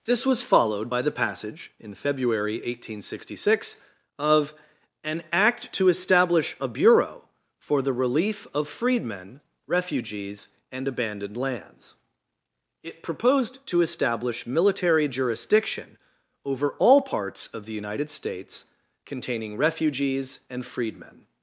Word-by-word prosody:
This 245 +2 +4
was 255 -2 +3
followed 110 - +3
by 125 0 -1
the 150 - 0
passage, 110 +10 -4
in 105 -2 -13
February, 115 -3 -1
eighteen 115 -3 -7
sixty - - -4
six, - - +3 0.4
of 150 0 +3 0.5
"an 155 +2 -4
act 235 +7 +3
to 190 -1 +4
establish 180 -2 +4
a - - -2
bureau 470 +1 +4 0.3
for 145 -2 0
the 135 0 0
relief 160 - 0
of 150 0 -1
freedmen, 135 - -3 0.3
refugees, 110 - -3 0.2
and 130 +1 -6
abandoned 105 -5 -4
lands." 125 -5 -6 0.9
It 165 0 -13
proposed 260 - +1
to 175 -1 +2
establish 120 -8 0
military 165 0 +3
jurisdiction 130 - 0 0.5
over 140 +1 -1
all 275 +3 +8
parts 105 - -3
of 110 -2 -10
the 110 - -9
United 105 +8 -4
States 95 -9 -4 0.4
containing 110 -4 -5
refugees 140 -3 0
and 125 0 -7
freedmen. 120 -3 -7
140 Hz, 125 wpm, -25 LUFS, 115-175 Hz, 0.9 s, all